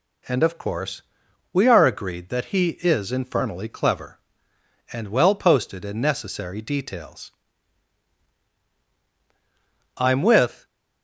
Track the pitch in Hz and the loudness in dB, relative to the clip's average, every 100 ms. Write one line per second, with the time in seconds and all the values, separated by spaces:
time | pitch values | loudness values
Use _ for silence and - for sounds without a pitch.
0 | _ _ - 127 160 - 104 85 95 - | _ _ -6 0 0 0 -4 -4 -6 -10
1 | _ _ _ _ _ 180 240 226 147 110 | _ _ _ _ _ 2 6 6 6 2
2 | 95 87 87 123 - 190 175 - 175 127 | -6 -6 -6 -6 -2 0 0 0 0 0
3 | 98 127 127 196 123 90 110 - 135 90 | 0 -4 -2 -2 -2 -6 -8 -2 0 0
4 | 73 - _ _ _ _ _ _ _ 117 | -8 -18 _ _ _ _ _ _ _ -10
5 | 104 113 170 202 180 139 - 92 101 104 | -4 2 2 2 4 2 0 -10 -8 -2
6 | 143 147 - - 90 98 110 143 135 90 | -2 -4 -8 -8 -6 -8 -6 -6 -6 -10
7 | 76 - - _ _ _ _ _ _ _ | -12 -16 -20 _ _ _ _ _ _ _
8 | _ _ _ _ _ _ _ _ _ _ | _ _ _ _ _ _ _ _ _ _
9 | _ _ _ _ _ _ _ _ _ - | _ _ _ _ _ _ _ _ _ -2
10 | 127 131 180 208 123 - _ _ _ _ | 0 2 4 4 4 -4 _ _ _ _